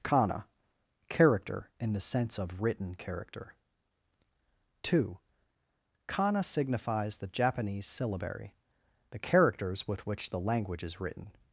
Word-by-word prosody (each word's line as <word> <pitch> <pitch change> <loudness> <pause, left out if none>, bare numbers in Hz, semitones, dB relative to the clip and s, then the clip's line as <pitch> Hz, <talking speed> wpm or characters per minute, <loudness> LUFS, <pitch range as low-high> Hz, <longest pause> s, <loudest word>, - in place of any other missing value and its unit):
Kana - - +3 0.6
("Character" - - +4
in 115 -3 -1
the 100 - -2
sense 120 +2 +1
of 90 -1 -6
written 100 -5 -2
character) - - -10 1.3
two - - +2 0.9
Kana 200 0 +2
signifies 115 - -1
the 100 - -8
Japanese 105 -3 0
syllabary, 105 -3 -1 0.6
the - - -10
characters 95 0 +4
with 100 -1 -5
which 105 -1 -2
the 90 - -4
language 100 -4 -2
is 85 +3 -9
written. 95 +2 -8
105 Hz, 115 wpm, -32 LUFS, 95-120 Hz, 1.3 s, Character